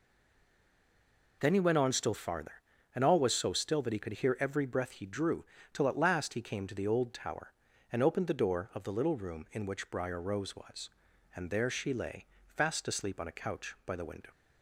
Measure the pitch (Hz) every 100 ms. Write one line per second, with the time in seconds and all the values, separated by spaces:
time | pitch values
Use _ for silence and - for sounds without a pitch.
0 | _ _ _ _ _ _ _ _ _ _
1 | _ _ _ _ 139 196 175 156 131 123
2 | 120 101 - 85 76 - _ _ _ 127
3 | 139 175 123 - 107 87 - 156 117 107
4 | 110 104 131 127 135 147 135 127 123 -
5 | 98 113 165 87 - - - - 135 131
6 | 170 165 - 123 - 107 98 98 101 117
7 | 123 - 85 - - _ _ _ _ 117
8 | 143 175 175 143 104 87 101 - 101 101
9 | 156 139 95 80 117 113 98 98 - 98
10 | 90 87 90 101 95 98 - - - _
11 | _ _ _ - 90 101 123 - 139 120
12 | 76 90 - _ - - 156 - - -
13 | 101 92 85 - 113 87 - - - 87
14 | 80 82 - _ _ _